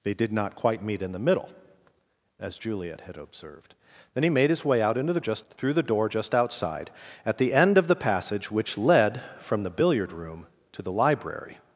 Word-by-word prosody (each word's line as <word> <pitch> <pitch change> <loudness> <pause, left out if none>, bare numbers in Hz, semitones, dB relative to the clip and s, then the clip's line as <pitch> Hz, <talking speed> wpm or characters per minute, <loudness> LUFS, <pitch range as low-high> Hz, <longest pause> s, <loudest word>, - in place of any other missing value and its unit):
They 100 - -2
did 115 +1 -2
not 105 -2 -3
quite 110 -3 -1
meet 105 -2 -5
in 95 -1 -6
the 90 - -9
middle, - - +1 0.9
as - - -10
Juliet 90 -7 -8
had - - -16
observed. - - -17 0.4
Then - - -2
he 165 - +5
made 140 -2 +4
his 165 -1 -1
way 130 -5 +3
out 110 +2 +1
into 150 +7 -1
the 170 - 0
just 110 -5 -5
through 135 +2 -2
the 165 - +2
door 110 -3 0
just 110 +1 -5
outside, 120 -9 -1 0.3
at - - -1
the 130 -1 +1
end 190 +3 +6
of 190 -2 +6
the 180 - +5
passage 105 - -3
which 110 +1 -2
led - - +4 0.2
from 105 -2 -3
the 90 - -6
billiard 135 - +1
room 80 0 -13 0.3
to - - -12
the - - -6
library. - - -1
110 Hz, 210 wpm, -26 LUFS, 100-135 Hz, 0.9 s, end